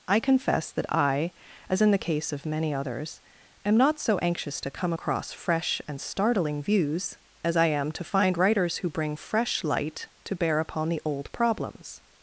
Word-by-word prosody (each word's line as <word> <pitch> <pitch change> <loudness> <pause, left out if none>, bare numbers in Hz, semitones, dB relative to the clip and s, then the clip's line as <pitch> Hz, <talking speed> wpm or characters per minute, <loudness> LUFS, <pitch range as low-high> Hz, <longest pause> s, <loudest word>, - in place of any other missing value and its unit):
I 200 +4 +5
confess 265 -10 +2
that - - -4
I, 145 +4 +2 0.4
as 185 +2 +1
in 215 -1 +7
the 200 - +5
case 155 -4 -2
of 145 +1 -7
many 155 0 -1
others, 140 +2 -5 0.4
am 210 +2 +4
not 295 +5 +5
so 215 -8 +2
anxious 175 -5 -2
to 140 - -5
come 175 +3 -2
across 165 - -2
fresh 165 -2 0
and 145 -2 -6
startling 185 -9 0
views 175 -2 +1 0.3
as 170 +1 +1
I 165 0 +6
am 150 -1 0
to 175 - -6
find 185 +2 +2
writers 185 -2 +3
who 175 - -2
bring 150 -1 -3
fresh 225 +8 0
light 460 -1 -2 0.2
to 195 - -3
bear 165 -3 +1
upon 160 0 -2
the 165 -2 -1
old 140 -2 -4
problems. 235 -2 -2
170 Hz, 185 wpm, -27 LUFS, 150-200 Hz, 0.4 s, in